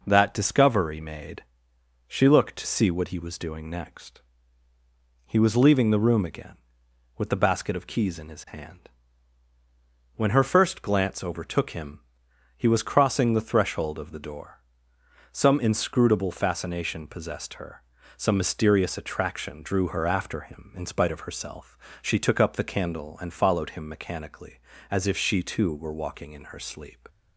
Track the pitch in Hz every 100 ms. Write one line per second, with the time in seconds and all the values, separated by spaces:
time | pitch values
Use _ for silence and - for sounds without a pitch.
0 | - 101 101 - - - 139 113 80 78
1 | 78 76 76 - - _ _ _ _ _
2 | _ - 135 143 - - - - 101 85
3 | 87 90 85 - 82 78 80 85 - -
4 | - _ _ _ _ _ _ _ _ _
5 | _ _ _ 113 110 113 139 135 113 107
6 | 113 113 87 - - - _ _ _ _
7 | _ - 104 98 98 92 - 90 - -
8 | 101 82 78 76 - 78 73 - - _
9 | _ _ _ _ _ _ _ _ _ _
10 | _ - 110 123 131 185 180 - - 101
11 | 95 - 92 82 78 - - 87 73 76
12 | _ _ _ _ _ _ 117 113 - -
13 | 135 - 120 113 - 113 98 - 78 76
14 | 76 78 76 73 - - _ _ _ _
15 | _ _ _ - 143 143 117 107 - -
16 | 120 104 95 - 95 90 90 87 85 85
17 | 76 - 82 73 - - - - _ _
18 | - - - 98 95 - 107 101 90 -
19 | - - 92 - - 76 78 98 87 87
20 | 82 95 - - - - - 92 90 -
21 | 87 80 - - - 82 - _ - -
22 | - 107 - 113 107 - - 101 87 80
23 | 73 - 87 - 98 85 78 - 78 78
24 | - 85 76 - 85 - _ - - 101
25 | 95 92 - 98 - - 95 73 78 78
26 | 73 - 73 73 - 110 - - 73 -
27 | - _ _